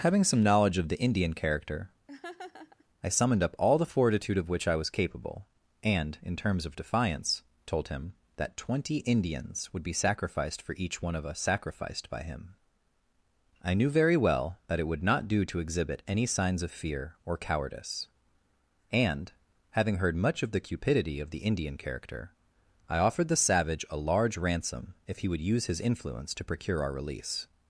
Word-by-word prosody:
Having 195 +4 +6
some 130 -11 +6
knowledge 100 -3 +6
of 80 -4 -1
the - - -2
Indian 95 -10 +2
character, 75 +3 -3 1.1
I 100 - -2
summoned 115 +1 +4
up 85 - +1
all 140 - +7
the 165 0 -1
fortitude 105 -6 +3
of 90 -2 -3
which 90 -1 -1
I 85 -2 +4
was 80 - -1
capable, - - -4 0.4
and, 85 -8 +1
in 90 -1 -6
terms 95 -2 0
of - - -9
defiance, - - 0 0.2
told - - -2
him, 75 +7 -8 0.2
that - - -5
twenty 140 +4 -2
Indians 90 - -1
would - - -5
be - - -5
sacrificed - - 0
for - - -7
each 90 -1 -4
one 85 -1 -2
of 80 - -5
us - - -8
sacrificed - - -2
by - - -7
him. 95 +1 -12 1.1
I 90 - 0
knew 125 +8 +4
very 160 +2 +6
well 90 - +2
that 85 - 0
it 80 - 0
would 80 -1 -3
not 105 +2 +3
do 105 -3 +3
to 85 - -5
exhibit 85 0 -2
any 105 +5 +1
signs 90 -6 +1
of 85 - -4
fear 75 0 -6
or 85 -1 -2
cowardice; - - -4 0.8
and, 70 - +2 0.4
having 110 -3 +2
heard 85 -3 +1
much 160 - +2
of 130 -5 -2
the 95 -4 0
cupidity 75 -2 0
of 75 - -8
the 100 - -9
Indian 80 -10 -1
character, 60 -3 -9 0.6
I 80 - -1
offered 140 - +3
the 165 - +3
savage 85 - +4
a 75 - -5
large 110 +7 +2
ransom 85 -3 -2
if - - -7
he 100 - -2
would 85 -3 -2
use 115 +5 +1
his 85 -5 -1
influence 120 +3 -3
to - - -8
procure 75 - -2
our 70 0 -2
release. 70 +3 -5
90 Hz, 180 wpm, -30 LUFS, 80-110 Hz, 1.1 s, all